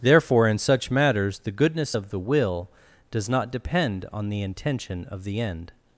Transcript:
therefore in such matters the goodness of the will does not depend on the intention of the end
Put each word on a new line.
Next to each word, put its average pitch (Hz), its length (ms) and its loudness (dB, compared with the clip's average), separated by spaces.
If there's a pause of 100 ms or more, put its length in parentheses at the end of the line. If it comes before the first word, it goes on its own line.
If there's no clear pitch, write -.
therefore 123 460 6
in 107 100 2
such 127 340 0
matters 120 480 2
the - 120 -8
goodness 151 440 0
of 101 180 -4
the 101 80 -4
will 95 520 -2 (400)
does 107 180 -4
not 123 220 -2
depend 127 640 -2
on 104 160 -6
the 104 140 -4
intention 98 680 -6
of 95 140 -10
the 101 160 -4
end 85 320 -6 (240)